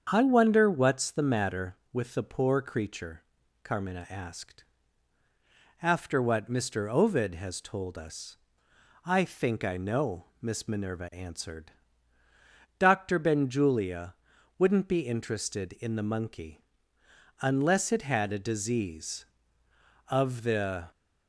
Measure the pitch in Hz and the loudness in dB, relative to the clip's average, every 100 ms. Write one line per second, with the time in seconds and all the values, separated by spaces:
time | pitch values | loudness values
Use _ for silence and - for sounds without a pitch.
0 | - 202 269 247 226 220 214 147 131 131 | 2 2 6 6 6 6 4 6 4 4
1 | - - 143 113 98 92 92 - _ 123 | -4 0 2 2 0 -2 -8 -10 _ -6
2 | 120 - 107 - 131 135 131 123 101 - | -4 -6 -6 0 2 2 0 -4 -4 -8
3 | 85 80 _ _ _ _ - 110 95 90 | -12 -14 _ _ _ _ -6 -4 -4 -8
4 | 90 95 87 - - - _ _ _ _ | -10 -10 -10 -12 -18 -20 _ _ _ _
5 | _ _ _ _ _ _ _ _ 170 170 | _ _ _ _ _ _ _ _ 0 0
6 | - 139 120 110 101 123 123 113 104 127 | 2 0 2 2 0 -4 -2 -4 0 4
7 | 220 160 101 82 95 - - 104 92 90 | 4 4 -2 -4 -10 -10 -10 -8 -8 -8
8 | 80 - - - _ _ _ _ _ _ | -12 -14 -16 -20 _ _ _ _ _ _
9 | 175 185 175 - 131 110 104 92 95 123 | 0 0 0 -2 -2 0 -2 -2 -2 0
10 | 139 87 - _ 113 110 - 104 95 87 | 0 -4 -12 _ -6 -6 -4 -4 -4 -6
11 | 87 87 90 82 - 80 78 _ _ _ | -10 -10 -12 -10 -10 -12 -16 _ _ _
12 | _ _ _ _ _ _ _ _ 185 190 | _ _ _ _ _ _ _ _ 4 4
13 | - 175 160 147 135 131 143 123 95 87 | 2 0 4 2 2 4 4 4 0 -4
14 | 87 - _ _ _ _ 185 196 185 175 | -10 -16 _ _ _ _ 4 4 2 -2
15 | 120 117 - 107 - 104 92 - 117 110 | 0 -4 -2 -6 -4 -6 -8 -8 -6 -4
16 | 104 110 110 - 80 78 _ _ _ _ | -2 -2 -4 -10 -16 -16 _ _ _ _
17 | _ - _ _ 135 135 147 190 - 226 | _ -20 _ _ 0 2 4 2 2 -2
18 | 139 120 104 104 104 110 101 120 95 78 | 0 -2 0 -4 -4 -4 -2 -2 -2 -8
19 | - - - _ _ _ _ _ _ _ | -12 -12 -16 _ _ _ _ _ _ _
20 | - 131 135 123 117 107 98 92 85 _ | -2 0 0 -2 0 0 0 -4 -8 _
21 | _ _ | _ _